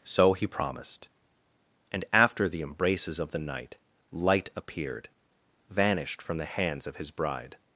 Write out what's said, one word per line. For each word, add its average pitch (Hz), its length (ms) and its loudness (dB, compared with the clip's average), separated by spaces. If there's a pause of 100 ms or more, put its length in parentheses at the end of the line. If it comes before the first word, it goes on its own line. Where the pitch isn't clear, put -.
So 95 300 6
he 101 140 -2
promised; - 640 -6 (800)
and 95 200 -4
after 107 380 6
the 82 140 -4
embraces 82 560 0
of 78 120 -4
the 82 80 -4
night, 67 380 -8 (340)
light 92 440 2
appeared, 65 540 -8 (600)
vanished 98 520 0
from 85 160 -4
the 78 80 -4
hands 76 420 -4
of 71 100 -10
his 73 140 -8
bride. 65 460 -6 (180)